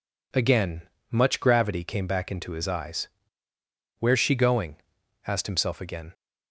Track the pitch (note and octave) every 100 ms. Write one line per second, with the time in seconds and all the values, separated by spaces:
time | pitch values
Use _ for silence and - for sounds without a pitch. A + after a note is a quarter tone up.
0 | _ _ _ C3+ A#2+ A#2+ F#2+ E2 - _
1 | _ A#2 B2+ - B2+ A#2+ G#2+ F2 F2 G#2+
2 | F#2 F#2+ F#2 F#2 - E2 F2 F2 D2+ -
3 | - _ _ _ _ _ _ _ _ _
4 | A#2 C3+ - C3 B2 B2 E2 D#2 _ _
5 | _ _ - G2+ - F#2 F#2 - F2+ E2
6 | D#2+ - _ _ _